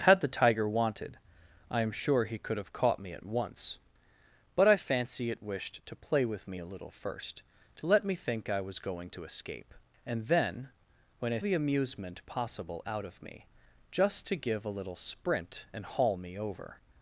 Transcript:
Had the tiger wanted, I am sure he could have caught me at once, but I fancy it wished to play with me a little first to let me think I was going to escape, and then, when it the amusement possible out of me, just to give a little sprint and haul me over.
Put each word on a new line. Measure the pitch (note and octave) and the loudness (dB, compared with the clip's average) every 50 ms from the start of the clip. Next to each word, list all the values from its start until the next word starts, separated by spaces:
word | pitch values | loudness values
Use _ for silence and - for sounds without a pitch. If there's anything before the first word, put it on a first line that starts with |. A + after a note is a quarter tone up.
Had | - F#3 G3 F#3 | 10 8 8 8
the | - | 6
tiger | C3 C3 - B2+ A#2+ A2+ A2 G#2+ | -2 2 6 6 6 6 4 2
wanted, | G#2+ G#2+ A2+ A#2 A2 G#2 - - - - - _ - - - - - - - - - | 2 2 2 2 2 0 -4 -10 -10 -10 -16 _ -20 -20 -20 -20 -20 -20 -20 -10 -2
I | B2 A#2 | 0 2
am | A2+ A2 | 2 2
sure | G#2+ - - - C#3+ B2+ A2+ | -2 -2 2 4 4 4 4
he | G2+ A2+ G#2+ | 2 -4 -8
could | - - A2+ | -2 -2 -2
have | G#2 G2 - - | -2 -2 -8 -2
caught | - - A#2+ - - | 2 4 4 4 2
me | G2 F#2 E2+ | -4 -8 -8
at | - - | -8 -8
once, | F#2+ A2 A#2+ A2+ - - - - - - - _ _ _ _ _ _ _ _ _ _ _ _ _ _ _ | -4 -2 -2 -2 -4 -6 -6 -6 -6 -6 -8 _ _ _ _ _ _ _ _ _ _ _ _ _ _ _
but | - F#3+ | 6 8
I | G#3 G#3 | 8 8
fancy | F#3 - - C3+ B2 B2 - - - B2 A#2 | 6 4 0 0 0 2 0 -2 -2 0 -2
it | A2+ - - | -2 -4 -4
wished | G#2 G2 F#2+ - - - - _ | -4 -4 -4 -4 -8 -10 -12 _
to | - - | -14 -14
play | _ - - D#3+ C#3+ B2+ | _ -4 0 2 2 4
with | A2+ G#2+ F#2+ - | 2 -2 -6 -6
me | - F#2 | -8 -8
a | F#2 E2+ | -8 -8
little | F2 G2 F2+ - F#2 - | -8 -10 -10 -12 -14 -14
first | - - - - - - - - - _ _ _ _ - _ _ | -8 -6 -6 -6 -6 -10 -12 -12 -14 _ _ _ _ -20 _ _
to | - - | -8 2
let | E3 G3 G#3 - | 4 4 4 4
me | G3 F#3+ | 0 -4
think | - - - A#2 A2+ G#2+ - | -2 -2 -2 -2 -2 0 0
I | G2+ G2 | -2 0
was | F#2+ G2 F#2+ - | -2 -4 -6 -6
going | - G2+ F#2 F2 F2 F2 | -4 -4 -4 -4 -6 -8
to | - F#2 D#2+ | -10 -10 -8
escape, | D#2 - - - - D2+ A#1 - _ - - - _ _ _ _ | -4 -4 -4 -2 -4 -10 -10 -10 _ -20 -20 -20 _ _ _ _
and | B2 A#2+ A2+ A2 A#2 | -4 -4 -4 0 2
then, | E3 E3+ B2 F#2 F2+ G#2+ C3+ C3+ _ _ _ _ _ _ _ _ _ _ | 2 4 4 2 -2 -6 -12 -12 _ _ _ _ _ _ _ _ _ _
when | B2 A#2 A2+ | -2 0 0
it | |
the | A2 G3 G#3 F#3+ | 0 0 0 2
amusement | D#3+ D3+ C#3+ C#3 C#3 C3+ B2+ - - G2 F2+ F2 - _ | 2 2 2 2 2 0 0 -4 -6 -8 -8 -10 -12 _
possible | - - B2+ A#2+ A2+ - - F2+ E2 E2+ E2+ - | -6 -4 -4 -2 -2 -4 -6 -6 -8 -8 -8 -6
out | G#2+ A2 G#2+ G2 | -4 -4 -4 -4
of | F2 - - | -6 -12 -14
me, | - - - - - _ _ - - - _ - - _ | -16 -16 -16 -16 -20 _ _ -20 -20 -20 _ -20 -20 _
just | - - F#3 G3+ - - - | 2 2 4 4 4 -2 -2
to | - G3+ | -2 -4
give | C3+ - A#2+ A2 G#2 G#2 | -2 0 0 0 0 -2
a | A2 G2+ | -4 -4
little | G2 F#2 F#2 F2 | -4 -6 -6 -6
sprint | - - - - - _ - D#3+ F#2+ E2+ - - - - - - | -6 -6 -6 -6 -4 _ 0 0 0 -2 -6 -12 -14 -14 -12 -12
and | F#2+ F2+ | -12 -10
haul | - - - B2+ A2+ G2 | -6 0 2 2 2 2
me | F2+ F2+ F2+ F2+ | 0 -4 -8 -6
over. | G2 G#2+ G#2+ F#2 - - G1+ - - _ _ _ - | -4 -4 -4 -6 -8 -12 -14 -14 -18 _ _ _ -20